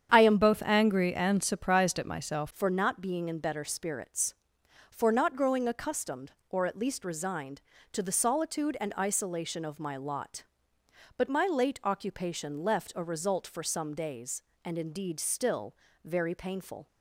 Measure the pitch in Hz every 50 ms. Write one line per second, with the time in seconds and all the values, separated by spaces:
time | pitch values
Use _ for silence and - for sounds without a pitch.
0 | _ _ - 226 220 220 214 190 208 214 214 - - - 208 214 220 220 190 190
1 | 180 180 - - 180 190 202 190 - - 202 - - - 185 185 185 170 - 165
2 | 131 - 160 160 - - 160 151 151 151 - - 202 190 185 190 202 233 - -
3 | 180 190 180 175 170 170 165 160 156 160 151 151 147 - - - - 165 147 117
4 | - _ _ - - - - _ _ _ _ _ _ _ _ - - _ - -
5 | 240 220 220 240 302 349 262 262 277 262 262 254 247 233 240 - - 294 311 -
6 | - - 139 127 131 143 _ _ _ _ - 185 180 175 - 190 233 277 262 -
7 | - 180 165 156 180 190 185 156 139 135 143 - _ _ _ - - _ - -
8 | 190 190 - - - 233 262 311 320 311 - 302 294 302 - - 214 202 - -
9 | 190 202 202 - 208 185 170 170 165 - - 175 160 151 147 147 156 143 139 135
10 | 135 147 143 135 - - - - - _ _ _ _ _ _ _ _ _ _ -
11 | - - _ - 254 - 269 294 349 403 330 254 247 277 - - - 202 196 -
12 | - 196 - - 185 175 165 - - 147 147 143 165 208 220 185 - - - 185
13 | 170 165 170 156 165 202 196 170 - - - 170 160 - - 180 160 151 151 160
14 | 160 156 135 113 120 - - - _ _ _ _ _ 180 170 170 165 165 151 190
15 | 196 180 160 151 - - - - 247 240 175 117 104 - _ _ _ _ _ _
16 | _ 156 165 180 170 165 175 - - 185 190 190 - - - - 147 _ _ _